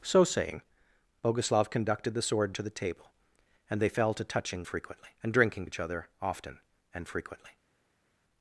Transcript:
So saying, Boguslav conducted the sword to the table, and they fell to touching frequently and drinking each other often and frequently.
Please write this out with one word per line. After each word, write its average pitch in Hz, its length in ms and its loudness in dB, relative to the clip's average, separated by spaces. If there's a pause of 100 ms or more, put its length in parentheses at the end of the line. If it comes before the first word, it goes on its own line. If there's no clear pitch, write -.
So 185 220 6
saying, 80 380 0 (600)
Boguslav 113 460 2
conducted 110 440 -2
the 113 80 -2
sword 104 320 0
to 101 120 -6
the 104 60 -4
table, - 420 -6 (580)
and 107 100 0
they 104 100 4
fell 110 260 2
to - 80 -6
touching 95 440 -4
frequently - 420 -8 (140)
and 110 100 -2
drinking 107 340 2
each - 160 -10
other 85 280 -6 (140)
often - 380 -6 (320)
and 87 160 -10
frequently. - 420 -8 (920)